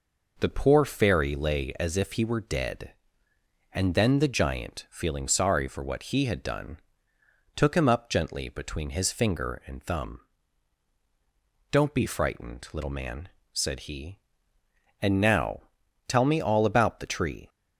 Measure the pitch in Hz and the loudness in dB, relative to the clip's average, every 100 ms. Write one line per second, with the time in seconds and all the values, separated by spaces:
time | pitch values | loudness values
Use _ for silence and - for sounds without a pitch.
0 | _ _ _ _ 92 - 135 147 139 - | _ _ _ _ -4 2 4 4 4 2
1 | 101 87 71 71 76 73 65 - 85 87 | 4 4 2 0 0 -2 -4 -4 -2 -2
2 | 101 - 113 117 - 67 62 - - _ | -2 -2 -2 -4 -4 -4 -4 -8 -14 _
3 | _ _ _ _ _ _ _ - 95 87 | _ _ _ _ _ _ _ -2 2 4
4 | 113 139 147 117 78 65 57 - - - | 4 4 2 2 0 0 -8 -14 -18 -6
5 | 78 71 67 - 95 80 67 - 67 64 | -4 -4 -2 0 2 2 0 -6 -8 -8
6 | - 131 131 76 - 52 50 - _ _ | -4 -2 -2 -4 -6 -8 -10 -14 _ _
7 | _ _ _ _ _ - 147 180 139 117 | _ _ _ _ _ 0 2 4 4 2
8 | _ 92 78 69 65 - - - 73 69 | _ -2 -2 -6 -8 -10 -8 -6 -6 -2
9 | 90 - 113 80 62 62 - 67 - 82 | -4 0 -2 -2 -6 -8 -12 -14 -6 -6
10 | 58 58 _ _ _ _ _ _ _ _ | -6 -14 _ _ _ _ _ _ _ _
11 | _ _ _ _ _ _ _ 143 147 - | _ _ _ _ _ _ _ 2 2 0
12 | - - 71 - 58 62 - 78 69 69 | -2 0 -2 -2 -14 -14 -10 -8 -6 -6
13 | 64 64 90 _ _ - - 65 - 69 | -6 -10 -14 _ _ -6 -4 -6 -10 -12
14 | 76 101 _ _ _ _ _ _ _ _ | -12 -16 _ _ _ _ _ _ _ _
15 | 101 98 107 101 55 50 _ _ _ _ | 2 4 4 4 0 -6 _ _ _ _
16 | - 127 135 160 - 107 110 120 104 - | 0 2 4 2 2 4 4 4 2 0
17 | - - 82 55 - _ _ | -10 -4 -4 -4 -16 _ _